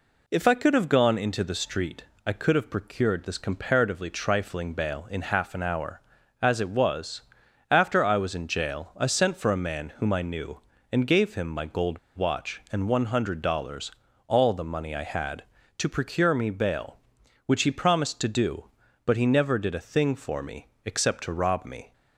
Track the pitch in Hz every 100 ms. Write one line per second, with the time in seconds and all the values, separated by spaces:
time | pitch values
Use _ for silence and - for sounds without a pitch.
0 | _ _ _ 165 240 247 302 277 160 135
1 | 120 113 104 98 92 90 - 101 85 -
2 | - _ - 104 - 156 - 104 - -
3 | 120 90 - - - 92 - 131 113 87
4 | 87 - - 104 98 90 85 82 78 71
5 | - 95 - 98 90 92 87 85 73 -
6 | _ _ _ _ 123 113 95 110 113 73
7 | 80 - _ _ _ _ _ 156 180 190
8 | 107 104 95 87 82 90 76 71 - -
9 | 131 - 190 - 110 95 87 78 76 -
10 | 110 95 87 85 73 - _ _ _ 123
11 | 127 175 208 - 85 78 78 90 87 82
12 | _ 90 90 71 - - _ 107 98 123
13 | 113 120 104 82 82 80 65 71 - -
14 | _ _ _ 120 127 90 82 82 80 73
15 | 73 85 71 71 - _ _ - 156 -
16 | 131 - 170 139 113 98 104 76 53 -
17 | _ _ _ _ - 131 143 - 180 170
18 | 147 - 117 113 101 - - _ _ _
19 | - 117 123 139 139 120 98 82 - 151
20 | 147 127 - 71 71 73 - _ - -
21 | 120 - - 85 90 92 - 64 - _
22 | _